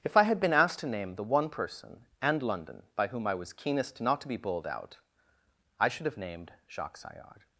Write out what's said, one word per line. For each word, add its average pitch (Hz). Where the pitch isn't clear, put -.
If -
I 208
had 214
been 180
asked 160
to 160
name 101
the 104
one 143
person -
and 151
London 85
by 101
whom 117
I 101
was 90
keenest 143
not 131
to 143
be 123
bowled 87
out, 58
I 110
should 156
have 135
named 87
Jacques -
Saillard." -